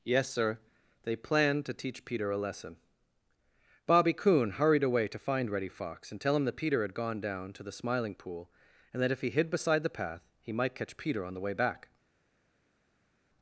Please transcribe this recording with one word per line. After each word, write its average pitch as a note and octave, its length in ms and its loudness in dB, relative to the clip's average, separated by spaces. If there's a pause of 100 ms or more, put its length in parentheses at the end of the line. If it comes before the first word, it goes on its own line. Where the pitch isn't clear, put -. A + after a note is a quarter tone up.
Yes, B2 260 2
Sir, A2+ 300 0 (440)
they A2+ 120 -2
planned D3 520 2
to B2+ 60 -6
teach - 320 -8
Peter G#2 260 -2
a G2+ 60 0
lesson. F#2+ 400 -6 (1080)
Bobby E3+ 280 6
Coon C#3 380 4
hurried D3 320 4
away A#2+ 240 2
to G#2 120 -8
find C3 320 -2
Reddy F#2+ 180 -2
Fox - 420 -10
and G#2+ 80 -8
tell C#3+ 160 2
him D3 100 2
that A#2+ 120 -2
Peter C#3+ 240 0
had G2+ 140 -4
gone A2+ 260 -4
down G2 320 -6
to G#2+ 100 -14
the G2 80 -8
Smiling A#2+ 440 -2
Pool, F2 340 -10 (440)
and B2 80 -2
that B2+ 100 2
if C3 100 -2
he B2+ 80 -2
hid D#3+ 220 0
beside D#3+ 320 0
the D#3+ 60 -2
path, F2 320 -6 (180)
he - 120 -10
might B2 240 -2
catch - 220 -8
Peter A2+ 260 -2
on F#2 100 -8
the F#2 60 -8
way G2 140 -2
back. A#2 380 -2 (1500)